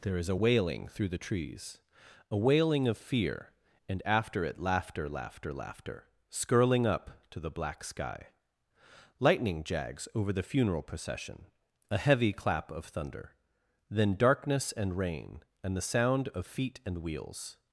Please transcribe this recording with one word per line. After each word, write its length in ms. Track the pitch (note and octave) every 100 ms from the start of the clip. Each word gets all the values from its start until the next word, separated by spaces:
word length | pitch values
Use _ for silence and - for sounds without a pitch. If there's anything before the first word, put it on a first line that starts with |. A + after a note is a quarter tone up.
There 160 | G2+ F2+
is 120 | E2+
a 60 |
wailing 540 | F#2 A2+ A#2+ F2 A#1+ G1+
through 220 | - G2
the 100 | F2
trees, 640 | - G2 C2+ - - - _ _ - - _
a 60 | G#2
wailing 500 | A#2 D3+ D#3+ D3 B2+
of 100 | G#2+
fear, 560 | - B2+ E2 - - _ _ _ -
and 120 | F#2+
after 400 | - G#2+ A2 G#2
it 120 | D#2+ -
laughter 520 | F2+ F#2 - - D2
laughter 440 | C#2 A#1 - -
laughter, 560 | C2+ A#1+ - - - _ _ _
skirling 580 | - - A#2+ B2 B2+ A#2
up 400 | E2+ - - _
to 100 | -
the 100 | D#2
black 320 | D#2 D2+ -
sky. 460 | - - C2 G1+ - _ _ _ _ _ - - - _
Lightning 460 | C3+ F3+ A2+ D#2+
jags 420 | D#2 E2 B1 C2+ -
over 160 | A#2 G2+
the 160 | F#2+ -
funeral 360 | C3+ A2+ E2
procession. 640 | - E2 - - - - - _ _ _ _
A 60 | G#2
heavy 340 | C#3+ C3 A2+
clap 400 | - G#2+ D#2 -
of 140 | D#2
thunder. 500 | - - C#2+ - - _ _ _ _ _ _
Then 240 | G#2+ G#2
darkness 560 | F#2 A#2+ C#3 C#3+ C#3 -
and 260 | - G2 F2+
rain, 460 | F2+ D#2 G1+ G1+ _ _
and 120 | F#2+ F#2
the 40 |
sound 480 | - A#2+ B2 C3 B2
of 180 | F#2 -
feet 320 | - C3 -
and 140 | G2+ E2+
wheels. 600 | D#2+ D2+ G1+ - - - _